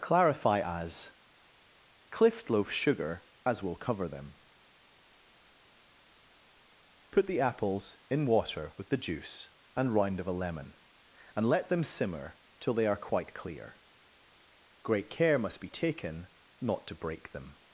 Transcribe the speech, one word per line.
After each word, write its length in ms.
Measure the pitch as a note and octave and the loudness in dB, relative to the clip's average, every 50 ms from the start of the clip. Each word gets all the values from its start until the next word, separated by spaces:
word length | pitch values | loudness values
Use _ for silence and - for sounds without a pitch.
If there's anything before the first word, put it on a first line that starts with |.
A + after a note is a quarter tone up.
Clarify 600 | - - E3+ F3+ F#3 D#3 C#3 - - A#2 G#2 G#2 | 2 4 4 6 6 6 4 4 4 4 4 4
as 520 | D#2+ F2 F2 E2+ E2+ E2+ - - - - - - - - - - - - - - - - - - - - - - - - | 2 -2 -4 -4 -4 -2 -2 -2 -2 -4 -10 -20 -20 -20 -20 -20 -20 -20 -20 -20 -20 -20 -20 -20 -20 -20 -20 -20 -18 -14
clift 400 | - - A3 A3+ A3+ - - - | 2 4 4 4 4 2 -2 2
loaf 220 | A2+ G#2 G2 - | 2 2 2 0
sugar 520 | - - - D3 C3 - D2+ D#2 E2+ F#2+ - - - - - | -2 0 2 2 2 2 -2 -6 -6 -8 -12 -20 -20 -2 -2
as 160 | B2+ A#2+ - | 0 0 0
will 140 | G2 F2+ E2 | -2 -4 -6
cover 320 | - - - A#2 F#2+ F#2 | -4 -2 -4 -2 -2 -2
them; 280 | D#2+ C#2 C#2 C#2+ C#2+ C#2+ - - - - - - - - - - - - - - - - - - - - - - - - - - - - - - - - - - - - - - - - - - - - - - - - - - - - - - - | -6 -6 -10 -12 -14 -18 -20 -20 -20 -20 -20 -20 -20 -20 -20 -20 -20 -20 -20 -20 -20 -20 -20 -20 -20 -20 -20 -20 -20 -20 -20 -20 -20 -20 -20 -20 -20 -20 -20 -20 -20 -20 -20 -20 -20 -20 -20 -20 -20 -20 -20 -20 -20 -20 -20 -20 -20 -20 -20 -20 0
put 140 | - G3+ G3 | 2 2 2
the 160 | G3 F#3 D#3 | 2 0 2
apples 560 | C#3 B2 A#2 - A2 G2+ F#2+ G2 - - - - - - | 2 0 0 0 0 0 0 0 -2 -6 -8 -10 -4 -2
in 160 | C3 D3 D3+ | 0 0 4
water 460 | B2+ A2+ G#2+ - - - D#2+ D#2 C#2+ - | 4 4 4 4 0 -6 -8 -8 -10 -10
with 100 | - - | -14 -4
the 160 | - C#3+ B2+ - | -4 -2 -2 -2
juice 460 | - E2 C#2+ - - - - - - - - - - - | -4 -6 -6 -6 -6 -6 -6 -8 -10 -14 -20 -20 -8 -4
and 180 | B2+ C3 C3 A2 | -2 0 2 4
rind 280 | G#2 G2 G2 F#2+ F2+ | 4 2 2 0 -4
of 60 | F2 | -4
a 100 | F#2+ F2+ | -4 -4
lemon, 380 | F2+ F#2 F2 E2 D#2 C#2 C2+ - - - - - - - - - - - - - | -2 -4 -4 -6 -8 -10 -14 -18 -20 -20 -20 -20 -20 -20 -20 -20 -20 -20 -8 -4
and 100 | A2 A2 | 0 2
let 220 | A#2 D3 F#3 - | 2 2 2 2
them 160 | - F3+ E3+ D#3+ | 0 0 0 2
simmer 540 | - - - B2 G2+ E2+ D2 C#2 D2 - - - - - - | 0 0 0 -2 -2 -4 -8 -10 -12 -14 -18 -20 -20 -16 -6
till 140 | - C#3 A#2 | -2 0 2
they 140 | A2+ A2+ | 2 4
are 220 | G#2 G2+ G2+ - - | 2 2 0 -2 -2
quite 240 | A2+ F#2 F2 - - | -2 -2 -2 -4 -12
clear; 480 | - - F#2+ D#2+ C2 G#1+ - - - - - - - - - - - - - - - - - - - - - - - - | -12 -10 -10 -10 -10 -14 -16 -18 -20 -20 -20 -20 -20 -20 -20 -20 -20 -20 -20 -20 -20 -20 -20 -20 -20 -20 -20 -20 -10 -2
great 260 | - A2 G2+ G2+ - | 0 0 0 0 -6
care 280 | - - E3 E3 D3 | 0 2 4 4 4
must 220 | B2+ G#2+ F#2 - - | 2 2 -2 -4 -6
be 100 | - G#2 | -6 -10
taken 600 | - - - E3 C#3+ - - E2+ D#2+ E2 F2+ - - - - - - - | -4 -2 -2 -2 -2 -4 -8 -8 -8 -8 -12 -14 -18 -20 -20 -20 -12 -4
not 260 | B2+ A2+ F#2+ - - | -2 -2 -2 -2 -4
to 80 | - E2 | -14 -12
break 360 | - - D#2+ D#2+ - - - | -6 -6 -6 -6 -8 -12 -14
them. 280 | - C#2+ C2+ C2+ C#2 - - - | -14 -14 -14 -14 -20 -20 -20 -20